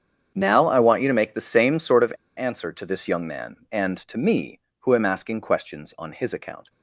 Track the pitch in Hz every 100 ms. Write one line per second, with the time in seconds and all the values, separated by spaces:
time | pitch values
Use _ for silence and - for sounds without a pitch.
0 | _ _ _ 95 98 113 160 131 117 110
1 | 135 120 110 - - 113 123 160 - 123
2 | 117 - _ - 127 113 85 80 90 95
3 | - 87 82 69 58 - _ 110 95 90
4 | - 110 180 196 71 - _ _ - 120
5 | 104 95 - 110 - 85 - 76 76 -
6 | 82 - 117 92 - - _ _